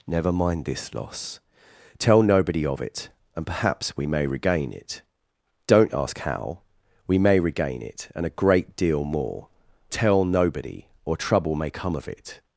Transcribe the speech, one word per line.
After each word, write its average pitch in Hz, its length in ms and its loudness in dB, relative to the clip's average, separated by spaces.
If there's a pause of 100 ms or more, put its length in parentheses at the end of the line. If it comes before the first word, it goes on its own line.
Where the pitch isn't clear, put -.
Never 85 240 0
mind 87 340 -2
this - 280 -8
loss. - 460 -12 (580)
Tell 110 260 6
nobody 92 420 2
of 69 160 -4
it, - 280 -10 (260)
and 82 100 -6
perhaps - 500 -2
we 73 120 -4
may 76 200 -2
regain 69 460 -2
it. - 280 -16 (680)
Don't 110 260 6
ask - 260 -4
how; 69 400 -6 (480)
we 92 100 4
may 98 220 6
regain 73 420 -2
it, - 340 -14
and 85 100 -4
a 80 60 -4
great 95 440 2
deal 78 280 2
more; 69 440 -4 (440)
tell 101 340 2
nobody, 90 640 -2 (180)
or 80 120 -2
trouble 80 380 0
may 76 140 -4
come 87 260 -4
of 69 120 -8
it. - 320 -14 (180)